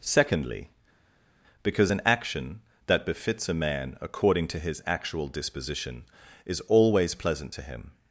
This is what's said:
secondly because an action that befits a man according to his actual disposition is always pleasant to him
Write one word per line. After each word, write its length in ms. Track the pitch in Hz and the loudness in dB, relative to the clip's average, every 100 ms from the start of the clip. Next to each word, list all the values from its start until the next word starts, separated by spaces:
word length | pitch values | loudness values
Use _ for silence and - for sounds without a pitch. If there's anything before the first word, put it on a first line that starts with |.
secondly 680 | - - 143 82 64 52 - _ _ _ _ _ _ _ _ _ | 4 4 4 0 -2 -8 -12 _ _ _ _ _ _ _ _ _
because 260 | 104 101 98 | -2 2 2
an 120 | 98 | 4
action 560 | 113 117 - 73 65 104 _ _ - | 2 2 -2 -8 -8 -12 _ _ 2
that 180 | 85 | 2
befits 420 | 82 80 - 110 - | 2 -4 -4 -4 -2
a 60 | |
man 440 | 82 76 71 67 - | -2 -2 -2 -6 -10
according 440 | - - 101 87 | -12 2 4 4
to 140 | 82 82 | 0 -4
his 240 | 82 76 | -6 -6
actual 420 | - 85 - 82 71 | -4 -4 -4 -6 -6
disposition 760 | 73 - 71 67 73 65 60 - _ - - | -6 -8 -8 -8 -8 -8 -12 -16 _ -20 -18
is 160 | - 90 | -8 -8
always 540 | - 110 113 101 87 | 4 6 8 6 2
pleasant 380 | - 87 73 69 | 0 -2 -2 -6
to 100 | - | -12
him 300 | 69 60 67 _ _ | -12 -12 -14 _ _